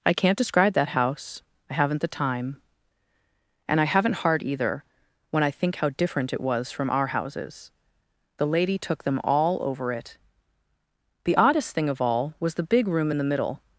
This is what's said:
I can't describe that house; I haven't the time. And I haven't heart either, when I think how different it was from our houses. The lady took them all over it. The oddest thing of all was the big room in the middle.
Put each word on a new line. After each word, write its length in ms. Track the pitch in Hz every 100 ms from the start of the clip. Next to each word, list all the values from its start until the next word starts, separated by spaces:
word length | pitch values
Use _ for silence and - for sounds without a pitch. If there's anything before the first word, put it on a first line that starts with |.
I 80 | -
can't 240 | 175 185 196
describe 360 | 247 180 202
that 160 | 190 139
house; 540 | 131 123 147 - - _ _ _
I 60 |
haven't 260 | 139 143 151
the 60 | 165
time. 540 | - 139 123 127 139 _ _ _ _ _ _ _ _ _ _ -
And 120 | 160
I 60 |
haven't 380 | 151 196 214 196
heart 180 | 170 160
either, 420 | 127 139 113 135 _ _ _ _ _
when 140 | 156
I 80 | 147
think 240 | - 180
how 140 | - 147
different 440 | 135 175 147 131
it 80 | -
was 300 | 131 120 127
from 180 | - 135
our 180 | 135 135
houses. 640 | 123 80 - - - - _ _ _ _ _ _ -
The 100 | 147
lady 300 | 165 180 196
took 260 | - 160
them 180 | 147 135
all 380 | - 143 165 185
over 300 | 139 135 123
it. 260 | 120 - - _ _ _ _ _ _ _ _ _ _
The 140 | - 175
oddest 380 | 233 302 -
thing 120 | - 151
of 140 | 131
all 320 | 123 117 143 -
was 160 | 165
the 80 | -
big 240 | 165 240 208
room 240 | 165 156
in 80 | 147
the 60 |
middle. 380 | 143 143 92 147 _